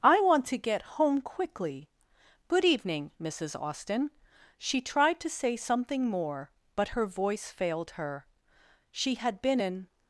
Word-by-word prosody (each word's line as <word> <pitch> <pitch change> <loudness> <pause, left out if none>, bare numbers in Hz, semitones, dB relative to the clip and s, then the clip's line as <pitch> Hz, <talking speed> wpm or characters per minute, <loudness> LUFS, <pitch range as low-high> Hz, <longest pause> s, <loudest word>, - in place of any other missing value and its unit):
I 290 +10 +10
want 335 -9 +6
to 255 - -1
get 220 -3 -3
home 290 -2 +4
quickly. 175 - -6 0.6
Good 365 +2 +4
evening, 175 - +3
Missus 160 -1 -6
Austin." 200 - -3 0.5
She 265 -2 0
tried 300 +5 +4
to 330 - -4
say 260 -6 -1
something 245 +2 0
more, 150 -8 -3 0.3
but 205 +4 0
her 225 -3 +1
voice 200 +3 -2
failed 170 -2 -3
her. 145 -3 -7 0.6
She 260 -2 0
had 230 -4 -3
been 265 -1 +3
in 185 -3 -2
230 Hz, 150 wpm, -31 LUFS, 170-275 Hz, 0.6 s, I